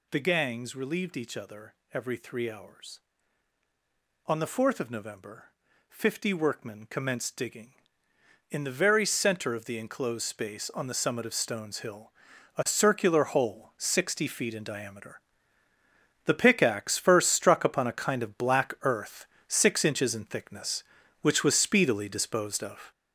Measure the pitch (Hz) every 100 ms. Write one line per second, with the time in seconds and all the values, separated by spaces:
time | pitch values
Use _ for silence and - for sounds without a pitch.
0 | _ 151 156 175 135 117 123 131 131 180
1 | 180 143 117 117 101 104 110 _ _ 131
2 | 117 117 - 123 117 107 95 - - -
3 | _ _ _ _ _ _ _ _ _ _
4 | _ _ - 156 156 - 262 - 123 113
5 | 104 98 101 107 - _ _ _ _ -
6 | - - 214 180 156 131 120 104 110 151
7 | 135 120 - - 120 117 107 _ _ _
8 | _ _ _ _ _ 147 139 127 196 214
9 | 202 - 202 185 135 117 120 117 110 -
10 | 123 117 - - 110 104 - - 131 120
11 | 143 120 113 - - 117 107 - 117 104
12 | 110 _ - - - - - - 208 208
13 | 190 160 139 147 117 - - _ - -
14 | 180 - 147 - 120 110 107 104 101 101
15 | - - _ _ _ _ _ _ _ _
16 | _ _ - 151 240 247 127 104 - -
17 | - 180 - - - 160 143 - 120 -
18 | - 127 113 - 123 131 - - 139 110
19 | - - - _ _ - 208 202 165 127
20 | 123 110 101 120 - 101 - - _ _
21 | _ _ 151 147 151 - - 208 156 104
22 | 104 101 - 110 104 - 101 - - _
23 | _